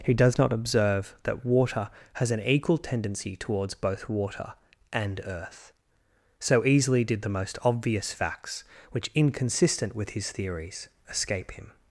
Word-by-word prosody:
He 130 - +4
does 125 +1 +6
not 135 -3 +5
observe 110 -3 +1
that - - -4
water 125 -4 +2 0.2
has 125 -2 0
an 110 -2 0
equal 145 - +3
tendency 105 -7 -5
towards 100 -1 -3
both 95 +3 -4
water 100 -2 -4 0.4
and 100 -4 -3
earth. 95 -3 -11 0.7
So 115 - +4
easily 135 -2 +6
did 115 -2 -2
the 110 - -4
most 95 -1 -4
obvious 115 -4 +1
facts - - -5 0.3
which - - -4
inconsistent 140 - +2
with 105 -2 -5
his 110 -2 -4
theories 90 -2 -7 0.2
escape - - -2
him. - - -17
110 Hz, 145 wpm, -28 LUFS, 100-125 Hz, 0.7 s, does